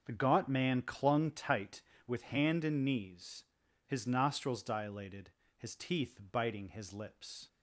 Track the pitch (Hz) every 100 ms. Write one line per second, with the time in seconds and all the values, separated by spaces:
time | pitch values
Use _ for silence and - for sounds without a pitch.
0 | - 113 131 175 - 131 131 127 123 -
1 | 139 147 156 147 - 120 101 - _ -
2 | - 120 - 143 151 165 156 147 135 127
3 | 95 87 - - _ _ _ _ _ 135
4 | 113 127 139 - 143 117 - 107 104 101
5 | 98 98 92 _ _ _ 110 - - 175
6 | 123 - 98 120 117 104 98 95 98 101
7 | 104 _ - - - _